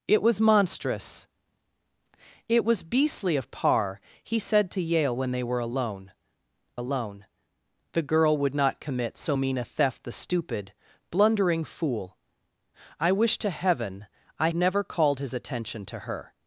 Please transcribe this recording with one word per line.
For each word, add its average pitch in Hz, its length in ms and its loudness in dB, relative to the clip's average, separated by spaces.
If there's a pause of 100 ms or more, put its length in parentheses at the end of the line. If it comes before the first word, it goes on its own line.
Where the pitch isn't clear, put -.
It 202 140 2
was 208 200 2
monstrous. 196 840 0 (1200)
It 233 160 2
was 220 180 0
beastly 196 520 0
of 131 160 -2
Parr, 110 500 0 (220)
he 226 160 -2
said 208 320 2
to 196 100 -2
Yale 160 340 2
when 127 160 -2
they 127 120 -2
were 123 160 -2
alone 117 520 -4 (640)
alone. 120 500 -6 (680)
"The 165 120 0
girl 156 340 4
would 139 180 0
not 139 240 2
commit 123 380 -4
so - 180 -2
mean 135 240 0
a 123 80 -2
theft, - 380 -2
the 120 80 -8
stupid, 113 640 -4 (360)
blundering 185 560 2
fool! 110 540 -4 (800)
I 170 120 2
wish 220 280 2
to 214 100 -2
heaven 120 560 -2 (340)
I 160 140 2
never 180 300 2
called 147 360 0
his 131 140 -6
attention 117 540 -6
to 107 140 -8
her." 104 340 -8 (120)